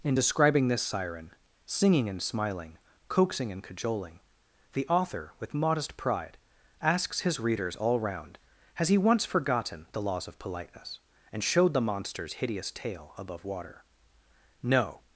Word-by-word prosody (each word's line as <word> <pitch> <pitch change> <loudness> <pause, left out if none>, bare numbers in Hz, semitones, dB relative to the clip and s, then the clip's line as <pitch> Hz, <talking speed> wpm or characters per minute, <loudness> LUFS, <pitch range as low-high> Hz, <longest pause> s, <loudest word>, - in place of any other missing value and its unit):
In 140 -4 +2
describing 140 +1 +5
this 120 -1 +2
Siren, 85 -5 -4 0.3
singing 175 - +4
and 95 -3 -6
smiling, 95 -7 -3 0.3
coaxing 180 - +2
and 95 +1 -9
cajoling, 95 -3 -5 0.5
the 135 0 -2
author, 180 +1 0
with - - -9
modest 155 0 0
pride, - - -3 0.5
asks 170 +4 +2
his 175 -7 0
readers 110 -6 -1
all 120 +3 +2
round, 95 -8 -6 0.4
has 170 - +1
he 200 0 +7
once 225 +2 +5
forgotten 120 - -1
the 110 - -4
laws 95 -4 -3
of - - -15
politeness, - - -10 0.3
and 110 - -5
showed 175 - +5
the 130 - +3
monster's 105 -4 -4
hideous - - -4
tail - - -9
above 90 -3 -10
water? 95 -3 -9 0.8
No! - - +2
115 Hz, 145 wpm, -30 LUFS, 95-155 Hz, 0.8 s, he